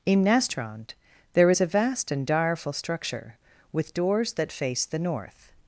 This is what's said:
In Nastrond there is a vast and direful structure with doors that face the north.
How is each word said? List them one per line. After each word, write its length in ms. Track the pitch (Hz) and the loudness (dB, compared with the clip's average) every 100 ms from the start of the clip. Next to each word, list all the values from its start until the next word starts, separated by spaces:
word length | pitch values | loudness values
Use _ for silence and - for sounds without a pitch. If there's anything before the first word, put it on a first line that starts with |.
In 180 | - 196 | 4 4
Nastrond 720 | 196 240 - - 113 110 113 - _ _ _ | 6 2 0 -6 -8 -10 -16 -20 _ _ _
there 180 | - 175 | 4 6
is 120 | 180 | 6
a 60 | 175 | 2
vast 440 | 202 240 262 - | 2 0 -2 -4
and 140 | 139 | -4
direful 460 | 135 156 165 165 143 | 0 0 0 -2 -6
structure 640 | 143 - 165 - 113 110 - _ _ _ | -8 -6 -6 -6 -8 -10 -20 _ _ _
with 200 | 156 156 | -4 -4
doors 400 | - 180 208 233 | -2 0 0 0
that 200 | - 156 | -4 -4
face 320 | - 135 123 | -2 -4 -2
the 140 | - 160 | -4 -2
north. 520 | 175 135 95 _ - - | -2 -4 -6 _ -20 -20